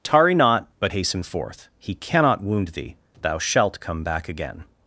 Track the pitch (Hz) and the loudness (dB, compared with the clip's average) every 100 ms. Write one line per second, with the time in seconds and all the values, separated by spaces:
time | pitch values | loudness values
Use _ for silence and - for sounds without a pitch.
0 | - 151 170 180 123 113 - _ 98 101 | 4 4 6 4 4 4 -2 _ -2 -2
1 | 90 82 87 87 58 - - _ - 92 | -4 -4 -6 -8 -8 -12 -20 _ -10 -10
2 | - 170 147 98 101 104 87 80 60 - | 0 4 4 2 0 -2 -2 -6 -10 -14
3 | _ _ 80 80 - 131 101 - - 82 | _ _ -4 -2 0 2 2 -2 -8 -6
4 | 82 80 80 80 69 82 - _ | -4 -4 -6 -8 -8 -10 -18 _